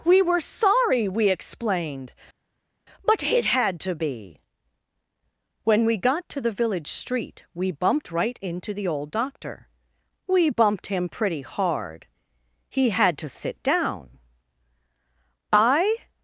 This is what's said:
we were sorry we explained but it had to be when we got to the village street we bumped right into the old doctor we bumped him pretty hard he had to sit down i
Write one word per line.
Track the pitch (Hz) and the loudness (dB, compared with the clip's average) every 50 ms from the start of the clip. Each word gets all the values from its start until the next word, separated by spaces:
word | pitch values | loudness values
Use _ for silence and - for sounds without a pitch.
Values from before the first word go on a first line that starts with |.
| _ | _
we | 330 359 381 | 6 6 6
were | 370 330 349 349 | 6 4 2 0
sorry | - - - - 453 381 415 508 508 415 269 247 214 | 0 -2 0 2 4 4 4 4 4 4 2 2 2
we | 196 180 226 220 196 | 0 0 2 2 2
explained | 190 - - - - - 233 220 190 175 170 156 143 135 131 123 _ _ - - _ _ _ _ _ _ _ _ _ _ _ - - _ - | 2 0 -2 -6 -6 -4 -2 0 0 0 0 -2 -4 -6 -8 -10 _ _ -20 -20 _ _ _ _ _ _ _ _ _ _ _ -20 -20 _ 0
but | - 440 - - | 0 0 0 0
it | 302 - - 214 | 0 0 0 0
had | - - 254 233 202 180 165 | 0 0 0 0 0 -2 -2
to | - 190 175 | -4 -4 -2
be | 147 165 147 131 113 104 90 78 _ _ _ _ _ _ _ _ _ _ _ _ _ _ _ _ _ _ _ _ _ _ _ _ _ _ | -2 -2 -4 -4 -6 -10 -16 -18 _ _ _ _ _ _ _ _ _ _ _ _ _ _ _ _ _ _ _ _ _ _ _ _ _ _
when | 226 214 214 226 | 2 2 4 4
we | 226 226 | 2 0
got | 190 - 247 285 349 - _ | 2 0 0 0 0 -6 _
to | - 285 | -10 -4
the | 220 233 | -4 -4
village | 208 196 240 226 202 175 151 | -2 -2 -2 -2 -2 -4 -4
street | - - - - - 247 254 170 - _ - - _ _ | -4 -6 -6 -4 -4 -4 -4 -4 -8 _ -20 -20 _ _
we | 170 185 190 | -4 -4 -4
bumped | 156 _ 175 190 247 302 _ - | -2 _ 0 2 2 0 _ -4
right | 170 165 190 240 247 - | -2 -2 -2 -2 -4 -6
into | - 180 170 180 - - 202 | -6 -6 -6 -4 -6 -6 -6
the | 196 196 | -4 -2
old | 185 156 143 147 151 | -2 -2 -4 -6 -4
doctor | - 214 247 277 _ _ - 143 98 - - _ _ _ _ _ _ _ _ _ _ _ _ | -4 -4 -4 -4 _ _ -10 -10 -10 -10 -16 _ _ _ _ _ _ _ _ _ _ _ _
we | - 370 370 339 | 0 2 4 4
bumped | 311 - - 226 208 208 - - | 2 4 4 4 4 2 -2 -4
him | - 196 180 180 175 | -4 -2 -2 -2 -4
pretty | - - 220 196 170 143 | -2 -2 -2 -2 -2 -4
hard | 131 - - - 196 180 156 120 101 82 80 82 - _ _ _ _ _ _ _ _ _ _ _ _ _ | -8 -8 -4 -2 0 0 0 -2 -4 -8 -10 -14 -18 _ _ _ _ _ _ _ _ _ _ _ _ _
he | - 262 262 233 | -2 0 0 2
had | 185 202 226 185 156 - | 2 2 2 2 2 0
to | - 143 | -8 -8
sit | - - - 135 - _ | -8 -6 -6 -6 -8 _
down | _ 156 226 240 220 160 113 82 67 62 - - _ _ _ _ _ _ _ _ _ _ _ _ _ _ _ _ _ _ _ _ _ _ _ _ _ _ | _ 0 0 0 0 -2 -4 -6 -10 -16 -20 -20 _ _ _ _ _ _ _ _ _ _ _ _ _ _ _ _ _ _ _ _ _ _ _ _ _ _
i | - 208 220 240 269 311 370 415 453 - - _ _ _ | 2 4 4 4 2 2 2 0 -2 -4 -6 _ _ _